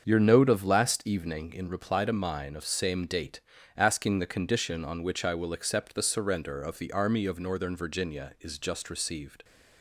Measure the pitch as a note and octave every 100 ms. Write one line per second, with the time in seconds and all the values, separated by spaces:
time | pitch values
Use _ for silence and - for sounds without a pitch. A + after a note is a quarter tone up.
0 | - A2 G#2+ A#2+ C3+ G#2 F#2+ G2 A#2+ -
1 | A2 G2+ E2 D#2 D#2+ - F#2 F2+ - F#2
2 | G#2+ A2 F2+ D2+ C#2+ D2 - - F#2+ F2+
3 | F2 F2+ C#2+ - _ - - - G#2+ -
4 | A2+ G2 F2+ - F2+ A#2 - E2 D#2+ E2+
5 | F2 - F2+ E2+ E2+ E2+ - G#2 - -
6 | - - G2+ F2 D2 C#2 D2 - E2+ G2
7 | G#2 A2+ G2 E2+ F2+ F#2 F2+ F2 E2+ E2+
8 | F2+ C#2+ C2 - E2+ D2 F#2 E2+ - E2+
9 | - D#2+ C#2+ - - _ _ _